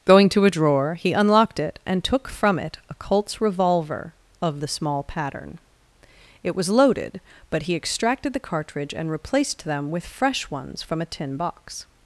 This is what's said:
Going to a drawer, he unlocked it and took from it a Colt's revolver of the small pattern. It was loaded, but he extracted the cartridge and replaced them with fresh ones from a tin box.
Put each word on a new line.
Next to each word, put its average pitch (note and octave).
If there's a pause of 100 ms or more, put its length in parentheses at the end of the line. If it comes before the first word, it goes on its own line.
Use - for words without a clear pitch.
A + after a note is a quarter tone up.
Going F#3+
to G3+
a G3+
drawer, D3+
he E3+
unlocked G#3
it D3+
and F#3
took -
from G3+
it - (120)
a D3
Colt's -
revolver F3 (260)
of D3+
the D3
small C#3+
pattern. - (840)
It F3+
was F#3
loaded, G#3+ (300)
but D#3
he E3+
extracted B3
the C4+
cartridge D3+
and D#3+
replaced C4
them C#3+
with E3+
fresh -
ones C3+
from E3
a E3+
tin C#3
box. - (200)